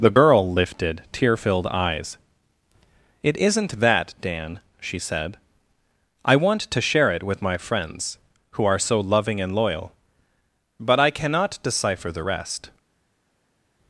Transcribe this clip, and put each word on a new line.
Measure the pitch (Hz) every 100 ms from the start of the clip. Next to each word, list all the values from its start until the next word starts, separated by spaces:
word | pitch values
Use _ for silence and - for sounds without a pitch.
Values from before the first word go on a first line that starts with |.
The | 113 110
girl | 151 120 92
lifted | 90 90 - 85 78 -
tear | - 127 113
filled | 107 92 87
eyes. | 92 90 78 80 - _ _ _ _ _ _ _ _ _ _
"It | 147 147
isn't | 202 214 196 107
that, | 117 101 82 -
Dan," | 92 82 80 87 _ _
she | - 90
said. | - 82 80 - _ _ _ _ _ _ _ _
"I | - 135
want | 185 214 -
to | 123 -
share | 156 131
it | 85
with | 98 98
my | 95 90
friends | - 110 80 - - - _ _ _
who | -
are | 101 98
so | - 110
loving | 95 107 107 104
and | 95 98
loyal, | 110 80 - _ _ _ _ _ _ _ _ _
but | 117 127
I | 147
cannot | 147 151 160 196 -
decipher | 139 - 107 92 87
the | 82
rest." | 87 87 85 - - _ _ _ _ _ _ _ _ _ _ _